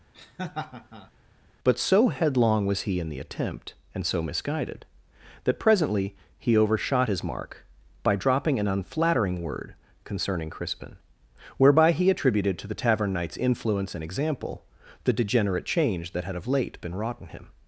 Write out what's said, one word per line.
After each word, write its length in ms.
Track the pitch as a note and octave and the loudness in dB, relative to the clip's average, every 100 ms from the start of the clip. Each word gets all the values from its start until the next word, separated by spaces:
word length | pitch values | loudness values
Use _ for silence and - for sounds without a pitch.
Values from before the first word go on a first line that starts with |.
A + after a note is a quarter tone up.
| _ - - - F3+ D#3 - A#2+ - G#2+ F#2 _ _ _ _ _ | _ -20 -20 -10 -8 -8 -10 -14 -16 -20 -20 _ _ _ _ _
But 140 | C3 A#2+ | 0 0
so 300 | - F#3+ A#3+ | 2 4 4
headlong 580 | C#3 D#3+ B2+ A2+ G#2+ G2 | 2 0 4 4 4 2
was 160 | G2+ | 0
he 180 | - F2+ | 0 -2
in 100 | D#2+ | -2
the 100 | C#2 | -6
attempt, 560 | - - A#2 D2+ - - _ | -8 -4 -4 -4 -12 -20 _
and 120 | - F2+ | -6 -2
so 160 | F2 | -2
misguided, 640 | D#2+ - - D#3 B2+ - - - _ _ - - | -2 -4 -4 -4 -4 -8 -16 -20 _ _ -20 -4
that 160 | - - | -2 2
presently 560 | A3 G#3 C#3+ G#2 G2 - - _ | 4 4 4 0 -2 -6 -20 _
he 200 | A#2+ A2 | 2 4
overshot 520 | G#2+ G#2+ - C3 B2 | 4 2 0 0 0
his 160 | F#2 | 0
mark 420 | F2 A1 G1+ - - - - - | -2 -6 -10 -16 -20 -20 -20 -4
by 140 | A2 | 0
dropping 440 | G2+ C3+ C3 D3+ B2+ | 2 2 2 0 0
an 80 | G2+ | 2
unflattering 760 | G2 F#2 - E3 D#3 F#2+ F2 | 0 -2 -2 2 2 0 0
word 340 | E2 A1 - - _ _ | -4 -6 -8 -16 _ _
concerning 440 | - G2+ - F2+ D#2 | -8 -4 -2 -2 -2
Crispin, 460 | - F2 - - - _ _ _ - - - | -6 -8 -8 -10 -14 _ _ _ -20 -20 4
whereby 340 | C3+ D3 D#3+ | 6 6 4
he 180 | D3+ F#3 | 4 2
attributed 480 | F#3 C3+ G#2 G2 F#2 | 2 2 2 0 -2
to 80 | G2+ | -6
the 80 | |
Tavern 360 | G#2+ A#2+ G#2+ G#2 | -2 0 2 0
Knight's 260 | F#2+ F2 - | -2 -4 -2
influence 560 | B2+ B2 A2+ G2+ G2 | 0 0 0 -2 -2
and 100 | E2+ | -6
example 600 | D#2+ F#2 D#3 D3 - - _ _ - - | -6 -4 -4 -4 -6 -8 _ _ -20 -4
the 100 | - | -2
degenerate 520 | A2+ G#2 A#2 G2+ F2+ | 0 2 2 2 0
change 480 | - - C#3+ F2+ E2+ | -2 0 0 0 -4
that 100 | F2+ | -6
had 140 | F2 F2 | -4 -6
of 100 | G#2 | -2
late 320 | C3+ G#2 - | -2 -2 -6
been 160 | F2 | -8
wrought 240 | F2+ A2+ A#2+ | -6 -6 -8
in 80 | E2+ | -12
him. 220 | - - - | -14 -16 -20